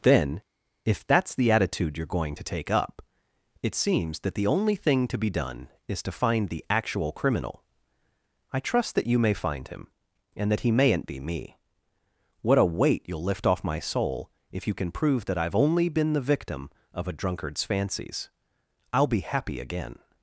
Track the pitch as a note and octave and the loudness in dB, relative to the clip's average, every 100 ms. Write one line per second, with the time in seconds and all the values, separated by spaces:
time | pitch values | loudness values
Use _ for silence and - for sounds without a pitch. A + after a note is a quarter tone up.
0 | - B2 C#2+ D#2+ _ _ _ _ - G#2 | 8 6 4 -4 _ _ _ _ 0 0
1 | - D3+ - - A#2+ A2 F#2+ - D#2+ D#2 | 4 2 2 0 4 4 4 2 -2 -2
2 | D#2+ F2+ D#2 C#2+ - E2+ D2 G#2+ - - | -4 -2 -2 -4 -6 -6 0 -2 -2 -10
3 | - _ _ _ _ _ A#2 - - E3 | -20 _ _ _ _ _ -4 -2 0 0
4 | E2 D#2+ G2 F#2+ G2+ E3 G#3+ G#3 - C3 | 0 -4 -4 0 2 2 2 0 2 2
5 | B2 A2+ G#2+ D#2+ C2 A#1+ C2 _ - G2 | 2 0 0 -2 -4 -8 -14 _ -8 -6
6 | - - A#2 A2+ G2+ E2 - G#2+ - G#2 | -6 0 0 2 0 -6 -2 -2 -2 -4
7 | D#2 - C3+ G#2 B1 - _ _ _ _ | -4 0 0 0 -4 -10 _ _ _ _
8 | _ _ _ _ _ C3+ - A#3+ - - | _ _ _ _ _ -6 0 0 2 -2
9 | A#2+ A#2+ A2+ G2+ E2 C#2+ - G1+ - _ | 2 2 4 2 -2 -4 -8 -12 -14 _
10 | _ _ _ - G#2 G#2+ B2 A#2 C#3 F2 | _ _ _ -4 0 2 2 4 4 2
11 | - C2+ D2 E2 - _ _ _ _ _ | -2 -8 -6 -6 -8 _ _ _ _ _
12 | _ _ _ _ A2 C3+ F#2 E2+ D3 A#2 | _ _ _ _ 2 4 4 4 2 2
13 | - E2 F2+ G2+ G#2 F#2 F#2 D#2 - B2+ | -2 -4 -2 0 2 2 0 -4 -4 -2
14 | F#2 B1+ - _ _ F#2 - G2 F2+ - | -2 -4 -8 _ _ -6 -6 -4 -4 0
15 | D3+ C3 G#2 F2 E2 G2 D3 E3+ E3+ D#3 | 0 0 0 -2 0 2 2 2 0 0
16 | D#3 D3+ B2+ D3 - C#2+ C#2 _ _ - | 0 0 0 0 -2 -8 -10 _ _ -6
17 | F2+ D#2 F#2+ F2+ D2+ D2+ - G2 G2+ - | -6 -2 -4 -2 -6 -6 -2 0 0 -4
18 | - - - _ _ _ _ _ _ B2+ | -8 -10 -12 _ _ _ _ _ _ 0
19 | C#3+ A2 - C#3 - C2 B1+ F2 A#1+ - | 2 2 0 -4 -4 -8 -6 -6 -6 -12
20 | _ _ | _ _